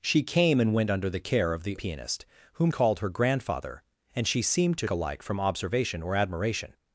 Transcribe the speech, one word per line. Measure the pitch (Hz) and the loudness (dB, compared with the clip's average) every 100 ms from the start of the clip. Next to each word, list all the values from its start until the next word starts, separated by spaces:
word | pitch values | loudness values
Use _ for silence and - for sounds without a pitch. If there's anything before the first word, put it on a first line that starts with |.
She | - 156 | 2 0
came | - 175 175 135 | 2 2 4 6
and | 110 | 4
went | 110 107 | 4 2
under | 98 95 | 0 0
the | 90 | -4
care | - 123 85 | 0 2 2
of | 82 | 0
the | 92 98 | -4 -4
pianist, | 95 76 58 - - _ _ | -6 -6 -8 -8 -10 _ _
whom | - 165 | 0 0
called | - 120 101 | 4 2 2
her | 101 | -2
grandfather, | 87 123 135 - 71 67 - _ _ _ | 0 0 0 -2 -6 -6 -14 _ _ _
and | - 117 | -4 -2
she | 127 | 0
seemed | - - 175 170 | 0 2 0 0
to | - | -2
alike | 87 78 71 | -2 -4 -6
from | - 101 | -6 -2
observation | 98 90 90 123 120 85 | -2 -2 -2 -2 -2 -4
or | 82 98 | -2 0
admiration. | 98 85 107 104 - _ _ | 0 0 -2 -4 -10 _ _